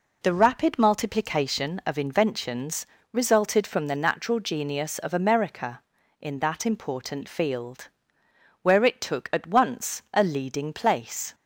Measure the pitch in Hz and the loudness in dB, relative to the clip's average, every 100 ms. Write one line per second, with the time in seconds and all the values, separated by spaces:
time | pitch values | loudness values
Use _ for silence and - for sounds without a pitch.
0 | _ _ 190 175 226 254 320 - 214 208 | _ _ -2 4 4 4 0 4 4 4
1 | 214 220 - 156 135 - 139 180 - 143 | -2 -4 -2 -2 -2 -2 -4 -4 -4 -2
2 | 139 165 220 117 - 123 143 - - _ | 0 2 2 0 -8 -6 -6 -8 -10 _
3 | _ 226 240 220 208 220 202 185 147 143 | _ -4 4 4 4 0 0 -4 -2 0
4 | 156 - - 233 202 156 143 143 151 - | 0 -2 -2 -2 -2 -4 -2 -4 -4 -6
5 | 151 175 190 226 190 - 123 123 _ _ | -4 0 2 2 0 -4 -10 -10 _ _
6 | _ _ 156 139 151 160 233 214 - 131 | _ _ -8 -2 -2 -2 -4 -4 -4 -8
7 | - 143 - - 156 127 120 127 - _ | -8 -10 -8 -4 -2 -2 -8 -14 -20 _
8 | _ _ _ _ _ _ 180 196 247 - | _ _ _ _ _ _ 4 6 6 0
9 | - 131 - 170 165 226 202 123 - - | -6 -4 -2 -4 2 2 2 -2 -8 -10
10 | _ - 196 139 131 143 151 151 233 143 | _ 2 2 0 -4 -6 -6 0 0 0
11 | 120 - - _ | -4 -12 -12 _